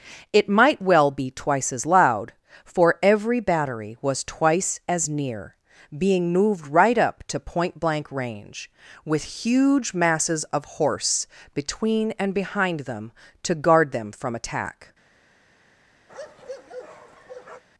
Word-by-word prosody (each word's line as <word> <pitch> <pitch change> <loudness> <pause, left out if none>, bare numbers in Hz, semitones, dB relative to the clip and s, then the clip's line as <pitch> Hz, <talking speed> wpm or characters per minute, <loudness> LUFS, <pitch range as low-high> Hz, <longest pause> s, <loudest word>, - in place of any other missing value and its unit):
It 210 -1 +5
might 235 +6 +5
well 165 -7 +5
be 135 -2 -7
twice 140 -1 -2
as 125 -3 -5
loud, 180 +3 +4 0.3
for 170 -2 +3
every 215 +5 +3
battery 135 - -3
was 135 -1 -2
twice 160 +6 0
as 175 -2 0
near, 135 -9 -7 0.4
being 180 -1 +1
moved 190 -4 +1
right 175 +11 +5
up - - +1
to - - -5
point 175 -3 -5
blank 155 -3 -3
range, 120 -6 -9 0.3
with 155 -2 -2
huge 265 +1 +1
masses 165 -2 +1
of 145 0 -5
horse - - -1 0.3
between 220 +9 -2
and 195 0 -2
behind 190 -4 -2
them 110 -3 -11 0.3
to 180 - -1
guard 160 -1 +4
them 115 -5 -7
from 115 +3 -8
attack. 115 - -8
165 Hz, 120 wpm, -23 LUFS, 140-195 Hz, 0.4 s, It